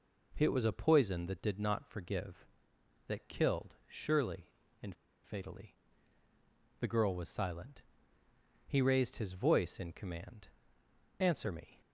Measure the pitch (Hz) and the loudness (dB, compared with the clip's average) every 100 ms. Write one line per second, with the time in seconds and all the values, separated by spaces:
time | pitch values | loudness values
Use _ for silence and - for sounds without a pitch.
0 | _ _ _ - 151 127 110 - - 160 | _ _ _ 2 2 4 0 0 6 6
1 | 104 90 87 95 110 98 104 101 - 107 | 6 -2 -2 -2 -2 0 0 -2 -4 -10
2 | 87 95 95 - - _ _ _ _ _ | -4 -4 -4 -14 -20 _ _ _ _ _
3 | - 104 _ - 151 87 - - _ - | -8 -8 _ 0 0 0 -4 -20 _ -8
4 | - 156 110 85 - _ _ _ 113 - | 0 2 0 -4 -10 _ _ _ -10 -10
5 | _ _ - 104 - - 107 _ _ _ | _ _ -8 -8 -8 -12 -16 _ _ _
6 | _ _ _ _ _ _ _ _ 110 113 | _ _ _ _ _ _ _ _ 0 4
7 | 104 90 85 - 95 85 131 - - _ | 4 2 -4 -2 -2 -2 -10 -16 -20 _
8 | _ _ _ _ _ _ - 139 131 131 | _ _ _ _ _ _ -2 2 4 4
9 | 123 - 101 92 135 139 87 - 87 - | 2 -2 -6 0 4 4 2 -4 -8 -6
10 | 95 85 - 107 - _ _ _ _ _ | -6 -6 -8 -16 -20 _ _ _ _ _
11 | _ _ 185 160 110 82 - - _ | _ _ 0 2 -4 -6 -12 -20 _